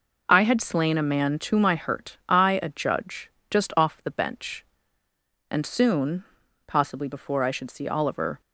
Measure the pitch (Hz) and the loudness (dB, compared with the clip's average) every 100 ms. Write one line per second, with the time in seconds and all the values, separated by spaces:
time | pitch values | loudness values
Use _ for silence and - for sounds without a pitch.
0 | _ _ - 180 214 240 - 170 160 160 | _ _ 4 4 6 0 0 0 2 2
1 | 147 143 143 151 - 214 202 165 - - | 0 0 0 -2 0 2 2 2 -4 -6
2 | - - - 180 190 190 156 - 135 92 | -8 -20 0 4 4 2 -4 -4 -2 -2
3 | - - - _ _ 208 - - 156 - | -4 -16 -18 _ _ -2 2 2 2 0
4 | - - 80 - - - _ _ _ _ | -8 -4 -6 -6 -12 -14 _ _ _ _
5 | _ _ _ _ _ 151 147 - 247 160 | _ _ _ _ _ -6 -4 0 2 2
6 | 139 175 - _ _ _ - 151 143 135 | 0 -4 -10 _ _ _ -2 0 0 -4
7 | 143 139 - 139 131 131 254 - 139 156 | -8 -8 -4 -2 0 -2 -10 -8 -4 -2
8 | 147 - 80 151 _ | -2 -2 -6 -6 _